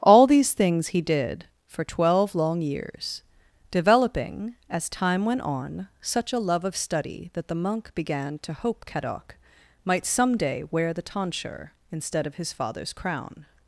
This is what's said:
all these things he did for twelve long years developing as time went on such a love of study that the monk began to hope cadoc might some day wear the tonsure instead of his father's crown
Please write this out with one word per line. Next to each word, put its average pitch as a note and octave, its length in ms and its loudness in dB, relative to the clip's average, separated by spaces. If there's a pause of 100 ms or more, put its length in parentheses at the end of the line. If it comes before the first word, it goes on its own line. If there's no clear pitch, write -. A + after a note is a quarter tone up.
all A3+ 220 12
these C#4+ 280 4
things E3+ 340 2
he F3+ 140 0
did D#3 440 -2 (220)
for - 160 -8
twelve F3+ 500 2
long E3 260 0
years - 640 -6 (480)
developing G#3 840 2 (140)
as E3+ 220 -6
time F#3 360 0
went B3 160 -2
on C#3+ 480 -6 (120)
such - 320 -4
a B3 60 -2
love F3 260 0
of F#3+ 100 -4
study - 580 -6
that E3 140 -8
the E3+ 80 -4
monk G3+ 380 -4
began D3 460 -4
to - 140 -10
hope - 340 -4
cadoc - 500 -8 (500)
might F#3 220 0
some B3 300 2
day C3+ 340 -2
wear E3 220 0
the E3+ 100 -6
tonsure - 720 -8 (180)
instead D#3 360 -4
of C#3+ 100 -8
his E3+ 160 -8
father's - 400 -6
crown D#3 520 -8 (220)